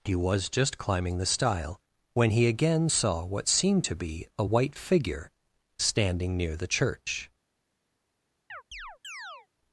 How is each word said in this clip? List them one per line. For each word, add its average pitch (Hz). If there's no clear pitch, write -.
He 95
was 92
just -
climbing 90
the 92
stile, 92
when 117
he 117
again 160
saw 87
what 95
seemed 190
to -
be 82
a 110
white 117
figure -
standing 90
near 82
the -
church. -